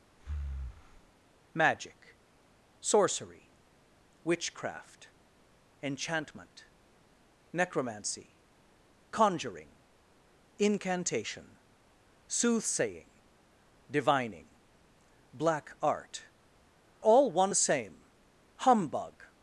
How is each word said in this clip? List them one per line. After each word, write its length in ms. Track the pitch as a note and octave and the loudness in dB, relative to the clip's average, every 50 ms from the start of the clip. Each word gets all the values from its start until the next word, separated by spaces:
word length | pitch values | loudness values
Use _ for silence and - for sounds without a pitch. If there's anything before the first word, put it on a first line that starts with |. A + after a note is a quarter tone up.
| _ _ _ _ - - D2+ D2 C#2+ C#2 C2+ C2 B1+ A#1 - - - - - - _ _ _ _ _ _ _ _ _ _ _ | _ _ _ _ -10 -8 -8 -6 -6 -8 -8 -8 -10 -12 -14 -18 -20 -20 -20 -20 _ _ _ _ _ _ _ _ _ _ _
Magic, 640 | E3 D#3+ C#3+ A#2 - - - - _ - - - _ _ _ _ _ _ _ _ _ _ _ _ _ | 2 4 4 4 0 -8 -18 -18 _ -20 -20 -20 _ _ _ _ _ _ _ _ _ _ _ _ _
sorcery, 760 | - - - G#3+ F#3+ D#3 - - A#2 F2 F2 E2+ - _ _ _ _ _ _ _ _ _ _ _ _ _ _ _ | -2 4 4 6 6 4 0 -6 -10 -12 -18 -20 -20 _ _ _ _ _ _ _ _ _ _ _ _ _ _ _
witchcraft, 880 | _ D#3+ F3 E3+ - - - - - A2+ E2 D2+ - - - _ - - _ _ _ _ _ _ _ _ _ _ _ _ _ _ | _ -4 -2 -2 -4 -10 -10 -8 -10 -8 -10 -10 -16 -20 -20 _ -20 -20 _ _ _ _ _ _ _ _ _ _ _ _ _ _
enchantment, 840 | - C#3 C#3 C3+ - - E3 D#3+ D3+ - - C#3 B2+ - _ - - - _ _ _ _ _ _ _ _ _ _ _ _ _ _ _ _ | -8 -8 -8 -6 -6 -4 -4 -6 -6 -8 -16 -20 -20 -20 _ -20 -20 -20 _ _ _ _ _ _ _ _ _ _ _ _ _ _ _ _
necromancy, 880 | - E3 F3+ F3 - D#3 C3 A#2+ G#2+ G#2 F#2+ - - G#2 G2+ - _ _ _ _ _ _ _ _ _ _ _ _ _ _ _ _ | -2 -2 -2 0 0 -4 -4 -4 -8 -8 -8 -10 -10 -10 -14 -20 _ _ _ _ _ _ _ _ _ _ _ _ _ _ _ _
conjuring, 600 | - - A3+ G3+ F3 D3+ - A#2+ F#2 D2+ D#2 - - _ _ _ _ _ _ _ _ _ _ _ _ _ _ _ _ - | 0 2 2 2 2 -2 -6 -8 -10 -12 -18 -20 -20 _ _ _ _ _ _ _ _ _ _ _ _ _ _ _ _ 0
incantation, 960 | G3+ G#3 G#3 G3 - F#3 F3+ F3+ F3 - D3+ A#2 G2+ - - - C#2+ - - - _ _ _ _ _ _ _ _ _ _ _ _ _ - | 0 0 0 0 -2 -4 -4 -2 -2 -2 -4 -4 -4 -6 -10 -12 -16 -20 -20 -20 _ _ _ _ _ _ _ _ _ _ _ _ _ -8
soothsaying, 840 | - - - A#3+ A#3 A3 - - - - C3+ G#2+ F2 D#2+ - _ _ _ _ _ _ _ _ _ _ _ _ _ _ _ _ - | -4 0 2 2 2 0 -2 -4 -2 -2 -2 -4 -4 -12 -18 _ _ _ _ _ _ _ _ _ _ _ _ _ _ _ _ -4
divining, 600 | B2 D3 B2+ D3 C#3+ C3 B2 A2+ F#2 D#2 D2+ - _ _ _ _ _ _ _ _ _ _ _ _ _ _ _ _ - | -4 0 2 4 2 2 0 -4 -10 -14 -20 -20 _ _ _ _ _ _ _ _ _ _ _ _ _ _ _ _ -8
black 420 | A#2+ D3+ E3 D#3+ D3 - - - _ | 0 0 0 0 0 -6 -12 -10 _
art, 480 | - D3 A#2 D#2+ C#2+ - - - - - _ _ _ _ _ _ _ _ _ _ _ _ _ _ | 0 0 0 0 -4 -12 -16 -16 -16 -18 _ _ _ _ _ _ _ _ _ _ _ _ _ _
all 300 | - A3 A3 C4 C#4+ A3+ | 4 6 8 8 6 6
one 240 | D3+ F3 F#3 G3 | 4 2 2 2
the 60 | F#3 | 2
same 500 | - - - E3 C3+ A2 - - - - _ _ _ _ _ _ _ _ _ _ - | 0 2 2 2 0 0 -8 -14 -20 -20 _ _ _ _ _ _ _ _ _ _ 0
humbug. 680 | - C4+ B3 A3 F3 B2+ - A2 F2 E2 - _ - - _ _ | 4 4 4 4 2 0 -4 -6 -6 -8 -14 _ -20 -20 _ _